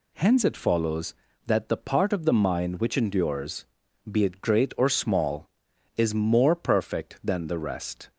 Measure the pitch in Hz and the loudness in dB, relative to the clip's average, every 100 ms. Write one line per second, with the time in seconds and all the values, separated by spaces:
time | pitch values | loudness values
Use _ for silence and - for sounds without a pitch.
0 | _ - 190 254 196 - - 85 80 80 | _ 0 2 4 2 0 0 0 0 -2
1 | 85 - _ _ - 107 - 113 - 139 | -6 -14 _ _ -2 -2 0 -6 0 0
2 | 202 196 156 117 95 87 90 90 117 - | 0 0 2 2 2 0 -2 -2 -2 -2
3 | 110 98 82 69 71 - - _ _ _ | 0 0 0 -2 -6 -12 -16 _ _ _
4 | - 104 98 92 - 107 131 - 135 - | -4 0 0 -2 0 0 0 0 0 0
5 | - 95 76 73 - _ _ _ _ - | 0 0 0 -4 -10 _ _ _ _ -2
6 | 113 107 107 117 135 170 - 101 - 85 | -2 0 2 4 4 2 2 2 2 -6
7 | - - - 90 82 85 76 65 - - | -6 -8 -4 -4 -4 -4 -4 -6 -10 -14
8 | - | -18